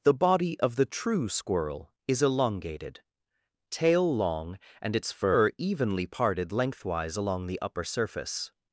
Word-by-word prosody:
The 140 - +7
body 175 +2 +3
of 125 -1 +1
the 135 -1 +4
true 200 - -1
squirrel 75 -3 -2 0.2
is 130 +1 +2
elongated, 110 - 0 0.7
tail 165 +2 +4
long, 90 - -1 0.2
and 110 0 -3
its 115 - 0
fur 110 - +4
evenly 125 - -1
parted 90 0 -1
lengthwise 95 -10 -2
along 95 -3 -2
the 90 0 -5
upper - - -4
surface. - - -3
115 Hz, 140 wpm, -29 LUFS, 90-145 Hz, 0.7 s, The